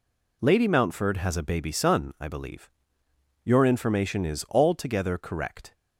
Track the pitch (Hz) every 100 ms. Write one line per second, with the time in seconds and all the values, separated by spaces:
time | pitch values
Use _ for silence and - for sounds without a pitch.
0 | _ _ _ _ 120 220 226 151 104 -
1 | 101 95 95 82 78 85 78 - 160 165
2 | 69 - 76 73 65 - - _ _ _
3 | _ _ _ _ - 127 131 123 117 101
4 | 98 104 85 73 - 120 156 175 139 104
5 | 92 90 - 82 67 - - _ _